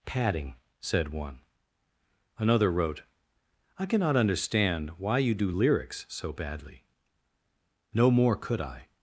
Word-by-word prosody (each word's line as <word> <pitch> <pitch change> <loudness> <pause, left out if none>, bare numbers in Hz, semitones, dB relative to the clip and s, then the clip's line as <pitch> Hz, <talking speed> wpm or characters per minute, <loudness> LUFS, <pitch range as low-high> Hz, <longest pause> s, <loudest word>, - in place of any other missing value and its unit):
"Padding," 80 - -2 0.2
said 80 -3 -1
one. 75 -3 -9 1.0
Another 110 -3 +4
wrote: 80 -3 -2 0.7
"I 190 - -3
cannot 190 - +2
understand 95 -7 +1
why 105 +7 0
you 125 -4 +2
do 100 -3 -1
lyrics 90 - 0
so - - -7
badly." 75 0 -10 1.1
No 120 +3 +6
more 125 -2 +5
could - - -4
I! - - -11
100 Hz, 120 wpm, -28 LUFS, 80-120 Hz, 1.1 s, No